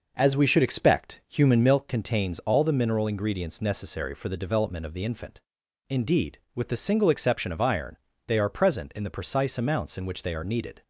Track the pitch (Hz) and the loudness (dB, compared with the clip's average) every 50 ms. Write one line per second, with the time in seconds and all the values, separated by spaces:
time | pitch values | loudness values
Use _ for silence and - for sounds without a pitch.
0 | _ _ _ - 135 143 135 139 147 131 - 165 135 - - - - 143 85 71 | _ _ _ 2 2 2 4 4 2 4 4 4 4 4 0 4 4 4 4 4
1 | - - - - _ _ - - 143 135 123 117 117 127 139 135 - - - 117 | 0 -14 -20 -20 _ _ 2 4 6 6 6 6 6 6 4 2 0 -4 -6 -6
2 | 101 - 120 107 98 92 85 - _ 107 113 135 151 160 147 131 120 113 113 110 | -4 -2 -2 0 0 -2 -4 -6 _ 0 2 2 2 2 0 0 0 0 0 0
3 | 107 107 107 95 101 107 101 95 87 82 - - 107 104 98 - - 92 - 82 | 0 -2 -2 -2 -2 -2 -2 -2 -4 -6 -6 -4 -2 -2 -2 -2 -4 -4 -4 -4
4 | 73 67 71 - - 101 92 87 92 87 110 110 107 - 87 82 80 78 80 90 | -6 -6 -8 -8 -6 -6 -6 -6 -4 -2 0 -2 0 -2 -4 -8 -8 -8 -6 -6
5 | 95 113 117 - - - _ - _ _ _ _ _ _ _ _ _ _ 135 131 | -6 -6 -6 -8 -10 -14 _ -20 _ _ _ _ _ _ _ _ _ _ -4 -2
6 | 113 113 180 156 87 73 - _ _ _ _ 123 120 - 123 - - - 208 220 | 0 2 0 0 0 -2 -8 _ _ _ _ -8 -4 -4 -2 -2 0 0 2 2
7 | 214 175 147 - - 127 117 - - - 85 87 113 131 110 82 67 62 - _ | 4 2 2 2 2 0 0 0 -2 -6 -2 0 0 0 0 -2 -4 -8 -14 _
8 | _ _ _ _ _ - 113 110 104 104 _ - 190 196 143 104 73 - - - | _ _ _ _ _ -2 0 0 0 0 _ 2 2 2 2 0 -8 -10 -8 -8
9 | 104 98 - - 95 - - 135 139 131 - - 117 135 156 131 85 - - 95 | -8 -6 -6 -6 -6 -2 -2 0 0 0 -2 -2 -2 -2 -2 -4 -4 -6 -8 -8
10 | 92 92 90 - - 90 82 80 80 95 113 120 - - - - _ | -6 -6 -6 -6 -6 -4 -6 -4 -4 -4 -4 -4 -6 -8 -16 -18 _